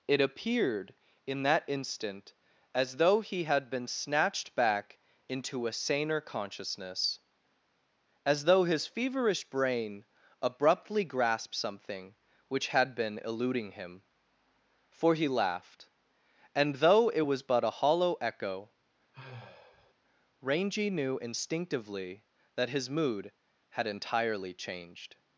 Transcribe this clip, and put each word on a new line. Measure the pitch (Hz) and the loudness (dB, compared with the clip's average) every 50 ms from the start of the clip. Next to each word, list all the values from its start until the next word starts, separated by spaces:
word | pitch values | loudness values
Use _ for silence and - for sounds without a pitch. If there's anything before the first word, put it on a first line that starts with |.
| _ | _
It | - 143 139 | 2 4 4
appeared | 139 135 - - - 226 240 247 196 135 110 101 95 - - _ _ _ _ _ _ | 4 2 0 -6 -4 0 2 2 2 2 0 -2 -6 -8 -16 _ _ _ _ _ _
in | - 135 139 135 | -8 -6 0 2
that | 139 156 170 - | 4 4 4 2
instant | - 143 139 131 - - - - 104 98 98 _ - _ _ _ _ _ _ _ _ - | -2 -4 -4 -4 -8 -8 -6 -6 -8 -8 -8 _ -20 _ _ _ _ _ _ _ _ -2
as | 127 131 127 131 | -2 -2 -2 0
though | 131 160 180 202 220 | 2 4 4 4 4
he | 208 - 202 180 165 | 0 -2 -4 -4 0
had | 151 147 139 139 120 | 2 0 0 0 -2
been | 131 123 123 | -6 -6 -4
snatched | 120 - - - 147 143 151 165 202 - - - - _ | -6 -8 -8 -4 0 2 2 2 2 0 -6 -10 -6 _
back | - 123 110 104 101 101 _ - _ _ _ _ _ _ | 2 2 4 2 0 -2 _ -20 _ _ _ _ _ _
into | - 131 131 127 - 143 127 117 | -6 -6 -6 -6 -6 -6 -2 -4
a | 113 110 | -2 -4
saner | - - - 147 143 151 156 156 151 | -4 -2 -2 0 0 0 -2 -2 -4
consciousness, | 147 - - 117 101 98 - - 98 - - - 95 92 92 - - - - - _ _ _ _ _ _ _ _ _ _ _ _ _ _ _ _ _ _ _ _ _ | -4 -6 -6 -6 -6 -6 -8 -10 -8 -8 -8 -8 -10 -10 -6 -4 -4 -4 -4 -8 _ _ _ _ _ _ _ _ _ _ _ _ _ _ _ _ _ _ _ _ _
as | 143 147 147 143 | 0 0 2 4
though | 156 185 190 180 | 6 6 6 6
his | 170 170 147 - | 4 2 0 -2
feverish | - _ 226 240 262 254 269 247 220 180 - - | -6 _ -4 -4 -2 0 2 2 2 2 0 -4
brain | _ - 135 131 131 127 120 113 104 101 101 101 _ _ _ _ _ _ _ | _ 0 0 2 2 2 0 -2 -4 -8 -12 -16 _ _ _ _ _ _ _
abruptly | - - 113 _ 143 156 180 180 - - 214 214 190 | -2 -2 0 _ 4 4 4 4 -2 -4 -2 -2 -2
grasped | 139 135 127 120 117 113 110 - - - | -2 0 0 2 2 2 -2 -4 -8 -8
something | - - 110 101 98 _ - 101 95 92 95 98 _ _ _ _ _ _ | -6 -6 -6 -8 -8 _ -10 -10 -10 -10 -16 -20 _ _ _ _ _ _
which | _ 135 135 - | _ -4 -4 -2
had | - - 135 131 135 120 | 2 4 2 2 2 0
been | 120 113 107 104 107 - | -4 -4 -2 -4 -6 -6
eluding | 113 113 113 123 127 127 123 107 98 95 | -6 -4 -2 -2 0 0 -2 -4 -6 -10
him; | - 92 87 90 92 _ _ _ _ _ _ _ _ _ _ _ _ _ _ _ _ _ _ | -12 -14 -14 -14 -18 _ _ _ _ _ _ _ _ _ _ _ _ _ _ _ _ _ _
for | _ - - 165 160 | _ 2 4 4 4
he | 156 160 | 4 2
laughed, | 143 131 120 104 92 87 90 - - - _ - _ _ _ _ _ _ _ _ _ _ _ - _ _ | 0 2 2 0 0 0 -4 -10 -16 -20 _ -20 _ _ _ _ _ _ _ _ _ _ _ -20 _ _
and | 143 147 147 139 | 2 2 2 2
though | 123 147 165 196 220 240 226 | 4 6 8 8 8 6 4
it | - 156 | 2 2
was | 156 139 139 127 | 2 2 0 -2
but | - - 123 120 113 | 0 2 2 2 2
a | 110 - - | 0 0 2
hollow | - 143 160 175 180 175 170 - | 2 2 4 4 2 2 0 -2
echo, | 120 113 - _ 113 98 95 95 104 107 _ _ _ _ _ _ _ _ _ 135 131 135 127 117 - - - - - - _ _ _ _ _ _ _ _ _ _ _ _ _ _ | -4 -6 -4 _ -6 -6 -6 -8 -10 _ _ _ _ _ _ _ _ _ _ -20 -18 -16 -16 -16 -16 -18 -20 -20 -20 -20 _ _ _ _ _ _ _ _ _ _ _ _ _ _
Rangy | - 131 143 170 196 202 - 208 208 208 | -2 0 0 0 0 -2 -2 -2 -2 0
knew | 190 165 135 131 131 - | 0 0 -2 -2 -2 -4
instinctively | - 117 117 - - - 160 165 175 170 156 127 107 104 101 98 95 90 95 101 _ _ _ _ _ _ _ | -6 -8 -8 -8 -6 -4 -4 -4 -2 -4 -4 -4 -4 -6 -8 -8 -8 -8 -10 -14 _ _ _ _ _ _ _
that | - 123 117 | -4 -2 -2
his | 135 143 123 123 | -2 -4 -4 -2
mood | 139 160 160 135 110 98 95 101 _ _ _ _ _ _ _ _ | -2 0 0 0 -2 -4 -8 -12 _ _ _ _ _ _ _ _
had | - - 117 | -6 -4 -2
entirely | 110 101 101 - - - 117 117 113 110 101 95 92 | -2 -4 -6 -6 -2 -2 0 0 0 -2 -4 -6 -8
changed. | 90 - - - 92 90 85 87 87 - - - - _ _ _ _ | -10 -10 -10 -10 -10 -10 -12 -16 -18 -20 -20 -20 -20 _ _ _ _